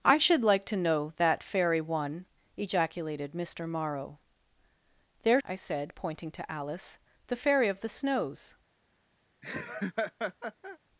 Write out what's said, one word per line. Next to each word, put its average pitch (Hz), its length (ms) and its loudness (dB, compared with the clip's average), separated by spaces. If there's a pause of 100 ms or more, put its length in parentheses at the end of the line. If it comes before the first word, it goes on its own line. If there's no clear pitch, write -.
"I 277 140 8
should 302 260 4
like 196 220 6
to 196 160 -2
know 160 360 2
that 165 260 4
fairy 170 380 2
one" 156 440 -4 (300)
ejaculated 156 800 -2
Mister 170 320 -6
Morrow. 151 520 -4 (1040)
"There," 240 200 4
I - 120 -6
said, 156 400 -4
pointing 160 380 -8
to - 200 -10
Alice, 151 460 -8 (300)
"the 247 80 -2
Fairy 269 320 4
of 190 120 -2
the 226 80 -6
Snows." 240 680 -4 (2500)